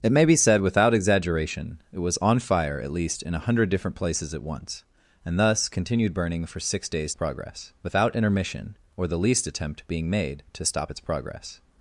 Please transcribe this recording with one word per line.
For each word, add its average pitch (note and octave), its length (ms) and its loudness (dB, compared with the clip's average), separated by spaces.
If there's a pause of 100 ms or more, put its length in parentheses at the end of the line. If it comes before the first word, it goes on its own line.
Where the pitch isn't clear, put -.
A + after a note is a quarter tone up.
It A2+ 80 4
may D3+ 140 6
be D#3+ 100 8
said G#2+ 260 6
without G#2 340 4
exaggeration, E2+ 840 0 (140)
it F#2+ 60 -8
was F2 180 -2
on A2+ 220 4
fire D2+ 420 0
at C#2 100 -6
least E2+ 300 -4
in E2+ 140 -4
a D#2+ 40 -4
hundred A#2 300 2
different F#2 260 -2
places D#2+ 380 -4
at D2+ 80 -8
once, - 420 -10 (400)
and E2+ 160 -2
thus A2 300 2
continued G#2+ 440 0
burning E2+ 340 -2
for - 120 -12
six - 300 -6
days D#2 240 -4
progress, - 680 -8
without G2+ 340 0
intermission, G#2 600 0 (200)
or F#2 100 -2
the E2 100 -2
least A2+ 300 2
attempt D2 400 -8
being E2 240 -2
made D2+ 320 -2 (120)
to E2 100 -8
stop D2 260 -4
its - 120 -12
progress. - 600 -8 (200)